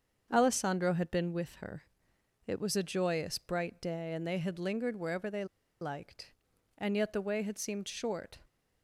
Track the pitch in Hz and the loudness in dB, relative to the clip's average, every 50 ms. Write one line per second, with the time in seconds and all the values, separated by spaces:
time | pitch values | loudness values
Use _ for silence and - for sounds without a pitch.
0 | _ _ _ _ _ _ 240 233 247 262 247 - - 190 185 185 175 180 180 165 | _ _ _ _ _ _ 6 8 8 8 6 4 2 2 2 4 4 4 4 4
1 | 175 - - 175 170 175 165 170 170 - - - - - - - - _ _ _ | 2 2 2 2 2 2 0 -2 -4 -4 -8 -12 -12 -10 -10 -12 -14 _ _ _
2 | _ _ _ _ _ _ _ _ _ - 196 - - 202 - 202 180 160 - 190 | _ _ _ _ _ _ _ _ _ -4 -4 -2 0 0 0 0 0 0 0 2
3 | 185 175 170 160 156 - - - _ - 180 175 175 170 - - - 175 165 165 | 2 4 2 2 0 -2 -6 -8 _ -2 0 0 0 -2 -4 -6 -4 -4 -4 -2
4 | 165 165 165 160 165 170 180 185 160 190 175 170 175 185 202 226 247 247 226 196 | -4 -4 -4 -2 -2 0 0 0 0 -2 -2 -2 -2 -2 0 0 -2 -2 -2 -2
5 | 170 165 170 185 196 208 202 208 196 190 _ _ _ _ _ _ 175 151 143 143 | -2 -2 -2 -2 -4 -4 -4 -4 -6 -6 _ _ _ _ _ _ -6 -6 -6 -6
6 | - - - - - - _ _ _ _ _ _ _ _ _ - 208 202 202 208 | -10 -14 -18 -18 -18 -20 _ _ _ _ _ _ _ _ _ -4 -2 0 2 2
7 | 214 208 - 208 190 202 208 214 208 202 208 - - - 208 202 190 - - - | 0 2 0 -4 -2 0 0 0 -2 -2 -4 -6 -6 -4 -4 -4 -6 -6 -6 -4
8 | - 233 196 165 - - - - - _ _ _ _ _ _ _ | -2 -2 -2 -2 -6 -12 -18 -20 -20 _ _ _ _ _ _ _